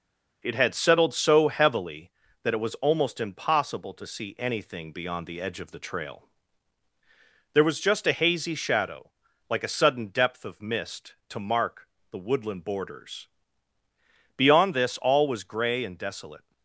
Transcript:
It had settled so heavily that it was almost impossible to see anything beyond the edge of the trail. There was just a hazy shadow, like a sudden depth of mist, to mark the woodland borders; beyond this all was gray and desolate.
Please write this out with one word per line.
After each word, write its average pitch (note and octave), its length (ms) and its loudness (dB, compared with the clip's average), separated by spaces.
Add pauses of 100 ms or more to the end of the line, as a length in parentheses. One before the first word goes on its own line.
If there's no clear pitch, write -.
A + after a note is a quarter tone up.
(420)
It A#2+ 120 -4
had B2 200 2
settled E3 400 4
so D#3 320 6
heavily F#2+ 640 0 (320)
that A#2 100 0
it A2 60 -2
was A2+ 160 -4
almost D3 460 0
impossible G#2+ 720 -2
to G2 140 -14
see G2+ 300 -12
anything G2 540 -6
beyond F2 340 -6
the E2+ 160 -10
edge F#2+ 200 -6
of F2 100 -12
the - 80 -14
trail. D2+ 480 -10 (1300)
There D3 100 6
was D3+ 160 0
just G3+ 260 0
a D3+ 80 2
hazy E3 440 -2
shadow, F#2+ 560 -4 (380)
like A2+ 140 -2
a A2+ 60 -6
sudden B2+ 380 2
depth B2+ 380 0
of G2 180 -12
mist, G#2+ 500 -6 (160)
to - 100 -10
mark G#2+ 480 -2 (240)
the A2 60 -10
woodland G#2 480 -4
borders; F#2+ 600 -8 (1080)
beyond D3+ 400 6
this B2 220 0
all C#3+ 300 4
was A#2 160 -4
gray A#2 420 -2
and F2+ 140 -10
desolate. F#2 440 -10 (220)